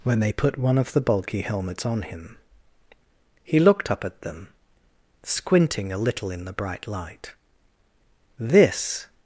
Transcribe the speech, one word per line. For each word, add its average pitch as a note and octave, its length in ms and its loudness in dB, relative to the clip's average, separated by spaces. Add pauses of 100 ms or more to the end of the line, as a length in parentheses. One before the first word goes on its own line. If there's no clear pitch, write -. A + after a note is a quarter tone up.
When A#2+ 160 2
they G#2+ 140 0
put - 240 0
one C3 220 2
of B2+ 140 -2
the C#3 80 4
bulky G#2 400 0
helmets F#2 440 -6
on A#2 160 -2
him, E2+ 360 -12 (1040)
he D#3 160 2
looked G3 320 4
up - 120 -2
at - 180 -8
them, E2 280 -10 (720)
squinting D#3 720 0
a F#2+ 60 -6
little G#2 340 -2
in F2+ 140 -10
the F#2+ 80 -10
bright F#2+ 340 -6
light. F#2+ 460 -10 (1040)
"This C3 680 4 (200)